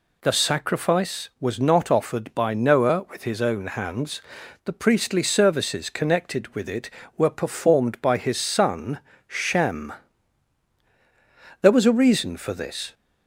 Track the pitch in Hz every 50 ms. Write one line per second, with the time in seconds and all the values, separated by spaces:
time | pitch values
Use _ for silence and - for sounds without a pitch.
0 | _ _ _ _ - 147 127 - - - 147 151 - - - 127 - - 170 180
1 | 190 - - - - - _ _ 135 123 113 - 131 151 165 175 - - 143 110
2 | - - - 117 107 - _ - 117 110 110 107 117 139 147 135 120 127 160 185
3 | 196 _ - - - 120 110 104 120 120 117 101 92 92 - 113 101 87 87 113
4 | 147 151 - - - - - - - - - _ _ - 175 _ - 220 233 202
5 | - - - 180 160 - - - 208 196 165 139 120 - - 87 - - _ -
6 | 156 151 165 180 - - - 131 107 - _ 107 95 95 92 120 - - - -
7 | - - _ - 156 156 - - 170 156 - - - 165 165 139 123 120 110 _
8 | - 135 123 113 - 131 117 - - - - - 202 135 87 85 78 113 147 -
9 | _ _ _ _ _ _ - - - - - 180 165 117 87 76 76 73 - -
10 | _ _ _ _ _ _ _ _ _ _ _ _ _ _ _ _ _ _ _ _
11 | _ _ _ _ _ _ _ _ - - - _ - 190 220 262 190 233 233 233
12 | 269 254 214 - - 90 85 - - - 95 87 78 67 - - - - _ _
13 | _ _ _ _ _